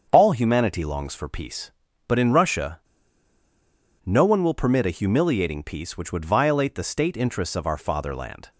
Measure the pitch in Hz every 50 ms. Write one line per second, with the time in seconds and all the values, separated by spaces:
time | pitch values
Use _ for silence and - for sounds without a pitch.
0 | _ _ - 160 202 214 156 110 120 113 120 123 120 101 - 90 80 76 71 73
1 | 71 69 - - 78 69 - - 76 62 - - - - _ _ _ _ _ _
2 | _ - 120 120 123 120 123 160 185 - - - 73 73 80 - _ _ _ _
3 | _ _ _ _ _ _ _ _ _ _ _ _ _ _ _ _ _ _ _ _
4 | _ 92 92 123 170 208 214 196 175 165 156 - - 123 127 131 110 90 85 -
5 | 104 95 104 139 175 175 135 98 90 78 78 73 71 - - 73 82 - - -
6 | 85 - - 85 78 78 101 120 139 151 147 143 139 139 _ - - - - -
7 | 147 175 175 - 127 120 - - 90 - - 90 76 80 78 76 - - 76 76
8 | 73 73 67 65 64 55 50 50 - - _